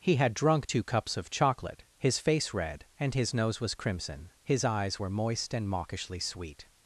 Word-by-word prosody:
He 180 -2 +5
had 125 -5 +4
drunk 150 +4 +4
two - - 0
cups - - 0
of - - -6
chocolate. - - +1 0.2
His 130 -4 +3
face 155 -4 +2
red, 80 -7 -4 0.2
and 140 -3 0
his 125 -1 +1
nose 110 -1 +1
was 115 -4 -1
crimson; 85 -5 -5
his 135 -4 +2
eyes 105 -6 0
were 100 -2 -4
moist 110 +5 -1
and 110 -4 -2
mawkishly 95 -1 -5
sweet. 85 -4 -6
110 Hz, 195 wpm, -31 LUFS, 95-130 Hz, 0.2 s, He